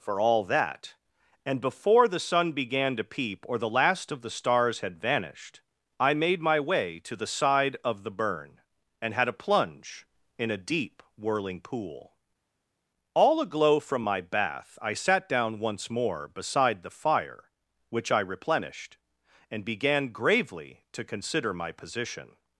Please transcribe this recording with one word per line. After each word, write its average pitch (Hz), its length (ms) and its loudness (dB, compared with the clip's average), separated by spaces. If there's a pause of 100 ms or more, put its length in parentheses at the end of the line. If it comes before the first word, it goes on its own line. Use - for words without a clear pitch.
For 98 180 -4
all 113 260 4
that, 101 500 -2 (500)
and 135 160 -2
before 220 460 4
the 180 120 -2
sun 170 340 2
began 135 420 0
to 110 80 -4
peep 113 440 -6
or 123 120 -2
the 113 100 0
last 147 420 2
of 131 120 -8
the 113 80 -8
stars 120 480 2
had 90 200 -8
vanished, 107 640 -4 (380)
I 139 160 4
made 165 260 0
my 156 180 4
way 131 420 -2
to - 140 -8
the 98 120 -6
side 139 560 2
of 110 180 0
the 104 80 -8
burn, 92 520 -4 (380)
and 113 140 -4
had 123 140 2
a 156 60 -4
plunge 104 760 0 (320)
in 117 100 -2
a 104 80 0
deep 113 460 -6 (160)
whirling 101 420 -2
pool. 90 540 -10 (1000)
All 269 260 6
aglow 151 380 4
from 131 240 -2
my 101 220 0
bath, 87 600 -4
I 107 120 -4
sat 185 340 0
down 113 320 0
once 107 300 -4
more 98 400 -2
beside 107 540 0
the 87 120 -14
fire, 87 540 -2 (400)
which 117 200 -4
I 110 120 4
replenished, 95 760 -6 (560)
and 104 140 -8
began 135 420 0
gravely 107 840 -2
to 117 100 -8
consider 110 480 -4
my 85 220 -6
position. 85 640 -10 (220)